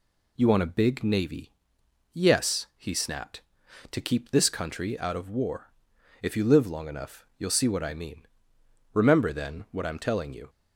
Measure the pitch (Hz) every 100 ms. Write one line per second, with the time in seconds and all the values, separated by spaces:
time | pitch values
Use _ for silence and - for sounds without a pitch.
0 | _ _ _ - 120 101 87 87 113 131
1 | 107 104 82 76 - _ _ _ _ _
2 | _ 165 180 143 - - - _ - 85
3 | - 71 - - _ _ _ - - -
4 | - 120 - 139 - - 87 - 92 -
5 | 87 87 95 113 110 - - _ _ _
6 | _ _ 92 110 107 147 104 78 78 71
7 | 67 - _ _ 95 - 127 95 78 87
8 | 80 73 _ _ _ _ _ _ _ 107
9 | 117 160 95 73 71 80 - 98 82 78
10 | - 110 73 62 73 _ _